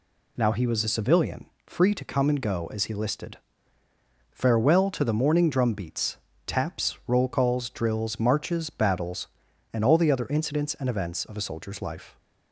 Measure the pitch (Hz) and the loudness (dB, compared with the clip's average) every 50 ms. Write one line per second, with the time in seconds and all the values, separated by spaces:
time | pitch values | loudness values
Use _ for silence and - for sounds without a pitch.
0 | _ _ _ _ _ _ _ - 113 107 101 104 127 117 117 110 117 110 - - | _ _ _ _ _ _ _ 0 2 2 2 2 0 0 0 -2 -2 -2 -2 -2
1 | 104 127 156 185 143 92 - - - _ _ _ _ _ - - 180 208 208 - | 2 4 4 4 2 0 -4 -10 -14 _ _ _ _ _ 0 2 2 2 2 -2
2 | - - - 139 135 147 147 139 127 107 95 87 85 - - 104 - - 110 101 | -6 -4 0 2 2 2 2 0 0 -2 -2 -2 -4 -6 -6 -6 -6 -4 -4 -4
3 | 107 104 - - 90 - - - _ _ _ _ _ _ _ _ _ _ _ _ | -4 -4 -4 -8 -10 -14 -14 -18 _ _ _ _ _ _ _ _ _ _ _ _
4 | _ _ _ _ _ _ _ - - 127 117 113 110 139 165 190 190 196 - - | _ _ _ _ _ _ _ 0 2 4 4 4 4 4 4 4 4 0 -2 -2
5 | 143 117 107 110 127 147 160 175 175 160 127 131 123 120 107 101 90 78 _ - | 0 0 2 2 2 4 4 4 4 4 2 2 2 2 0 -2 -6 -8 _ -6
6 | - - - _ _ _ _ _ _ - - 131 135 175 - - - - - - | -6 -6 -6 _ _ _ _ _ _ -4 -2 -2 -2 -2 -4 -6 -6 -6 -6 -8
7 | _ - 120 123 131 127 - 139 127 123 123 127 123 - _ - 117 113 110 110 | _ 0 2 2 2 2 0 0 2 2 0 -2 -6 -8 _ -2 -2 0 0 -2
8 | 110 113 - - 113 120 135 147 - - 170 170 160 - _ - 110 101 92 90 | -4 -4 -2 0 2 2 2 2 0 -2 -4 -4 -4 -8 _ 0 2 2 2 0
9 | 87 87 87 - - _ _ _ _ _ _ _ _ _ - 110 104 120 156 165 | -2 -6 -6 -8 -12 _ _ _ _ _ _ _ _ _ -4 0 4 4 4 4
10 | 170 151 135 123 120 - 143 151 156 - 143 147 147 - - _ 135 127 110 104 | 4 2 2 0 0 -2 -2 -2 -2 -2 -4 -4 -4 -4 -6 _ -4 -2 -2 -2
11 | 87 85 85 - - - 87 104 - - 80 80 - 98 92 - 98 82 80 85 | -4 -4 -6 -8 -10 -8 -8 -8 -6 -6 -8 -8 -8 -10 -8 -6 -6 -6 -6 -8
12 | - - - _ _ _ _ _ _ _ | -12 -20 -20 _ _ _ _ _ _ _